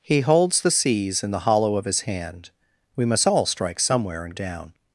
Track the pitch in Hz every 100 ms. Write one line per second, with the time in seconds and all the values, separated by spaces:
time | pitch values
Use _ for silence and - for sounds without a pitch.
0 | - 147 127 160 180 - 175 - 139 107
1 | 98 95 104 98 113 110 110 104 98 92
2 | - 92 85 87 - _ _ _ _ -
3 | 120 113 196 190 92 - 90 87 - 127
4 | 101 82 85 87 95 85 80 _ _